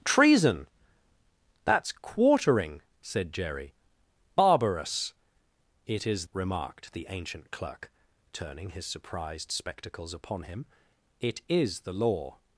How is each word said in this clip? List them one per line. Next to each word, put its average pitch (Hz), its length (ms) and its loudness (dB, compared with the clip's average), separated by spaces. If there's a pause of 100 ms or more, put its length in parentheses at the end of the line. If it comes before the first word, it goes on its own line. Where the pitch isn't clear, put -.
"Treason!" 175 600 6 (960)
"That's - 280 2
quartering," 131 880 2 (220)
said 90 280 -4
Jerry. 73 440 -8 (600)
"Barbarous!" 123 800 2 (720)
"It 110 220 -4
is," 98 240 -2
remarked 92 640 -6
the 85 160 -10
ancient 82 420 -10
clerk, - 400 -10 (400)
turning 78 380 -10
his 85 160 -12
surprised 80 640 -8
spectacles - 640 -8
upon 90 300 -6
him. 90 220 -10 (540)
"It 120 300 -4
is 147 320 0
the 92 120 -8
law." 92 440 0 (200)